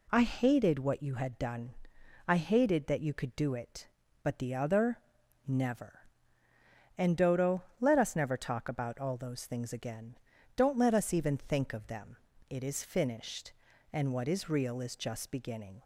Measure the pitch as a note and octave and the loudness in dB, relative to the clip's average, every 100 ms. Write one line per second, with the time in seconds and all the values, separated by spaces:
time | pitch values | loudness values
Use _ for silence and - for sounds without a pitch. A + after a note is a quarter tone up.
0 | - A#3 A#3 - B3 C#4+ G#3 C3+ C3+ B2+ | 2 2 2 4 4 6 4 2 -2 -2
1 | C#3+ A#2+ C3 A#2+ B2 A#2+ A#2+ - - - | -4 -4 -4 -4 -4 -4 -10 -14 -18 -20
2 | - - - F3 D#3 A3+ B3+ E3 C#3 C#3+ | -20 -12 0 0 4 4 4 2 0 -2
3 | D#3 - C3 - D3 B2 A#2 - - _ | -2 -4 -6 -2 -2 -2 -8 -16 -20 _
4 | _ _ D3+ - B2 B2+ C#3+ G3 A#3 A#3+ | _ _ -4 -2 -4 -2 2 4 2 -2
5 | _ _ _ _ - C3 B2+ A#2+ G#2+ - | _ _ _ _ -2 0 0 -4 -12 -18
6 | - _ _ _ _ _ _ _ _ - | -20 _ _ _ _ _ _ _ _ 0
7 | F3+ E3+ F3+ F3 F3+ F#3 - _ C4 D4 | 0 4 4 6 2 0 -6 _ 4 4
8 | G#3+ E3 C3+ B2+ - A#2 - B2 A#2+ A#2 | 4 0 0 -2 -2 -4 -4 -6 -6 -4
9 | C3+ B2 B2+ B2 - A#2+ A#2+ A#2+ B2 A2 | -6 -4 -8 -10 -8 -6 -6 -8 -8 -10
10 | A2+ - _ _ _ - C4+ B3+ A#3+ A3 | -14 -18 _ _ _ 2 2 4 4 4
11 | - F3 D3+ C#3+ - D3 C3 A2 G#2 A2+ | 2 0 0 -2 -2 -2 -2 -6 -8 -12
12 | A2+ A2+ _ _ - C3+ C3+ C#3 - - | -12 -20 _ _ -10 -8 -6 -8 -4 0
13 | C3+ A2+ - - - - _ _ _ D3+ | 0 -2 -12 -14 -16 -20 _ _ _ -2
14 | C3+ B2+ B2 F#3+ - D3+ B2+ B2 B2+ - | 0 0 0 -2 0 0 0 -4 -8 -6
15 | - A2+ - C3+ B2+ A2+ G2 F#2+ | -6 -6 -6 -8 -6 -10 -10 -16